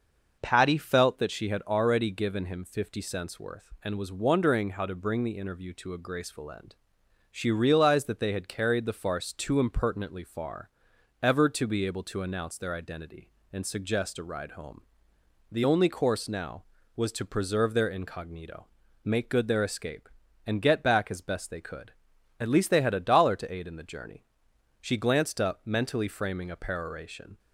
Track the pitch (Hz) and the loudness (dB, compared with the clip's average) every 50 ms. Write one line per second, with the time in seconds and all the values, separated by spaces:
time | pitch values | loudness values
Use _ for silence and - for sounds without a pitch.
0 | _ _ _ _ _ _ _ _ - - 123 120 131 143 151 151 - - - 127 | _ _ _ _ _ _ _ _ -2 4 6 6 6 6 4 0 0 4 6 6
1 | 127 131 - _ 120 104 - - 110 101 104 101 - - 107 107 113 117 120 117 | 6 6 4 _ -2 -2 -2 -4 -4 -2 -2 -4 -2 0 0 2 4 4 4 4
2 | 113 107 95 - 104 101 95 101 90 90 95 90 90 - - 110 101 - - 104 | 2 0 0 -2 -2 -2 0 -2 -4 -4 -6 -8 -10 -6 -4 -6 -6 -4 -6 -8
3 | 95 - - 92 87 82 - - - - - 104 _ _ - - - 107 104 101 | -8 -6 -6 -6 -6 -6 -10 -12 -12 -14 -14 -14 _ _ -20 -10 -8 -6 -6 -4
4 | 98 90 95 92 107 131 160 185 180 156 131 110 104 98 92 98 95 95 95 90 | -6 -6 -6 -2 2 2 2 4 4 4 2 2 0 -2 -4 -4 -6 -6 -6 -4
5 | 90 104 110 120 120 113 104 98 95 98 92 87 92 90 87 - - 92 90 87 | -2 -2 0 0 0 -2 -4 -6 -8 -8 -8 -8 -10 -12 -12 -12 -10 -10 -10 -10
6 | 87 90 90 90 85 - - - 76 76 65 50 - - - _ _ _ _ _ | -8 -8 -8 -8 -8 -10 -12 -12 -12 -12 -14 -16 -18 -20 -20 _ _ _ _ _
7 | _ _ _ _ _ _ _ - - 120 110 107 117 135 151 156 156 147 147 147 | _ _ _ _ _ _ _ -2 0 0 2 4 4 6 6 8 8 6 6 4
8 | 135 - 107 _ 113 107 101 98 92 - - - 113 117 120 120 117 113 107 - | 2 -2 -4 _ -2 -2 -2 -2 -6 -8 -4 0 2 2 2 2 0 -4 -6 -2
9 | - 98 90 87 - - - - - - 139 139 131 113 - - - 117 98 101 | -2 -2 -2 0 -4 -8 -8 -8 -2 0 2 2 2 2 2 2 0 0 0 -2
10 | 101 90 78 92 85 - - - 80 69 - - - _ _ _ _ _ _ _ | -6 -6 -8 -12 -12 -10 -8 -8 -8 -8 -8 -12 -14 _ _ _ _ _ _ _
11 | _ _ _ _ - 123 131 139 151 147 143 - 135 107 107 101 95 95 90 95 | _ _ _ _ 2 2 6 6 4 4 4 0 -2 0 0 0 0 0 -2 -6
12 | 92 - - 98 92 92 92 92 85 82 - - 95 90 87 85 82 - 85 80 | -8 -6 -6 -4 -4 -4 -4 -4 -6 -8 -8 -8 -6 -6 -6 -6 -8 -10 -10 -10
13 | 80 80 - - - _ _ _ _ _ - 98 95 - - 107 95 95 110 101 | -10 -14 -16 -20 -20 _ _ _ _ _ -8 -6 -6 -4 -6 -6 -2 0 0 0
14 | 92 - - - 82 85 80 73 73 78 - - 78 69 - - _ _ _ _ | 0 -2 -6 -10 -10 -8 -8 -8 -10 -10 -12 -14 -14 -14 -14 -18 _ _ _ _
15 | _ _ _ _ _ _ _ _ _ _ 107 117 120 135 156 175 185 170 - - | _ _ _ _ _ _ _ _ _ _ -2 2 4 4 6 6 4 2 2 2
16 | 147 127 110 - - - 104 98 87 69 57 - - _ _ _ _ _ _ - | 2 2 2 2 -2 -6 -4 -4 -6 -6 -10 -12 -16 _ _ _ _ _ _ -2
17 | 117 110 - - 98 - - 107 98 90 104 107 113 113 110 117 113 95 90 95 | -2 -2 -2 -6 -8 -2 -2 -2 0 2 2 2 2 4 4 2 2 2 -2 -6
18 | 92 - - 90 85 85 82 82 82 - - - - _ _ _ _ _ _ _ | -8 -8 -10 -12 -10 -10 -12 -12 -12 -12 -14 -16 -18 _ _ _ _ _ _ _
19 | _ 107 110 117 117 - - 123 117 107 113 107 104 98 - - - 82 73 - | _ 2 2 2 2 2 2 2 4 4 2 2 2 0 -2 -8 -8 -10 -10 -12
20 | _ - - - _ _ _ _ _ - 107 104 95 143 156 147 - 131 117 107 | _ -20 -20 -20 _ _ _ _ _ -4 -2 2 4 4 4 6 4 4 4 4
21 | 101 - 101 90 - - 95 92 - - 87 85 - - - 67 - - _ _ | 4 0 -8 -8 -4 -6 -6 -6 -6 -10 -12 -12 -10 -12 -12 -12 -14 -18 _ _
22 | _ _ _ _ _ _ _ _ 117 113 127 170 190 - 180 160 131 123 101 95 | _ _ _ _ _ _ _ _ -2 4 4 4 4 6 4 4 4 4 0 0
23 | 87 110 123 156 170 135 98 - - - 92 92 85 85 82 80 76 - - 73 | 2 6 6 6 6 6 2 0 -4 -8 -8 -8 -8 -8 -10 -12 -12 -12 -12 -12
24 | 62 53 52 - _ _ _ _ _ _ _ _ _ _ _ _ - - 127 110 | -12 -14 -16 -18 _ _ _ _ _ _ _ _ _ _ _ _ -4 -2 -2 2
25 | 117 120 127 147 160 - - - 107 95 90 _ _ 110 107 113 131 - - 120 | 4 4 4 4 2 0 0 0 0 0 0 _ _ -2 0 0 0 0 0 -2
26 | 107 101 - - 104 95 92 90 90 87 85 _ - - 92 87 82 82 82 78 | -2 -2 -2 -4 -4 -2 -2 -4 -6 -8 -8 _ -6 -4 -4 -4 -4 -6 -8 -10
27 | 78 - - - - - 98 _ _ _ | -12 -14 -14 -16 -16 -18 -20 _ _ _